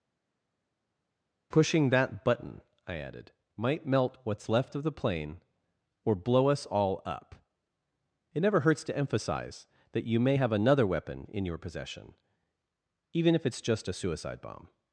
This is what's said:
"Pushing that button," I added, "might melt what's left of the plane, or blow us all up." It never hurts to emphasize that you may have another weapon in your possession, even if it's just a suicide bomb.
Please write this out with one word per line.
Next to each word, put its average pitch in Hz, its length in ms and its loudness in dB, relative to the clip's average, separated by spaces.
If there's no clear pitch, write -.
"Pushing 156 380 4
that 127 340 0
button," - 380 -2
I 90 80 -6
added, 64 380 -12
"might 127 280 -2
melt 131 380 2
what's 104 240 -6
left 117 260 0
of 143 100 -6
the 156 80 -2
plane, 85 500 -4
or 110 100 2
blow 123 320 2
us 143 180 0
all 98 380 -2
up." - 320 -10
It 147 60 -2
never 196 220 2
hurts 151 240 2
to - 120 -4
emphasize 82 680 -4
that - 140 -2
you 113 120 2
may 131 200 4
have 131 180 2
another 120 320 4
weapon 73 460 -4
in 95 160 -4
your 82 100 -4
possession, 78 560 -12
even 165 200 4
if 160 120 0
it's - 160 -4
just - 260 0
a 92 60 -4
suicide 76 480 -6
bomb. 52 260 -16